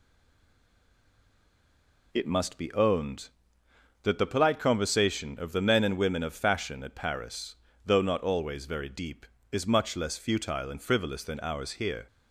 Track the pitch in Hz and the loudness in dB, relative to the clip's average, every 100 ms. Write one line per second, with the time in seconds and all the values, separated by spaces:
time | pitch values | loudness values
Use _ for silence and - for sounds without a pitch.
0 | _ _ _ _ _ _ _ _ _ _ | _ _ _ _ _ _ _ _ _ _
1 | _ _ _ _ _ _ _ _ _ _ | _ _ _ _ _ _ _ _ _ _
2 | _ 120 - 92 - - 85 95 107 90 | _ -2 0 0 -2 -6 -4 2 4 4
3 | 73 67 - _ _ _ _ _ _ _ | 0 -8 -14 _ _ _ _ _ _ _
4 | 104 - 98 131 156 143 135 110 101 110 | -2 0 0 4 4 4 2 2 2 4
5 | 101 - 76 67 85 92 101 110 104 92 | 2 2 -10 -8 -4 0 4 4 4 2
6 | 98 87 82 - 104 95 - 69 67 - | 2 2 -4 0 0 0 -4 -10 -12 -6
7 | 85 67 58 - - - _ _ - 101 | -4 -4 -6 -12 -12 -16 _ _ 4 4
8 | 95 87 95 90 76 71 69 78 69 65 | 6 0 0 0 -2 -8 -6 -6 -6 -8
9 | 82 69 - _ _ 101 98 117 - 90 | -8 -8 -18 _ _ -4 2 2 2 -4
10 | 78 - - 110 - 69 67 71 - 123 | -4 -4 -2 -2 0 -4 -6 -10 0 0
11 | 80 67 - 73 78 76 67 - 107 62 | 0 -8 -8 -6 -6 -6 -6 -6 -4 -6
12 | - _ _ | -10 _ _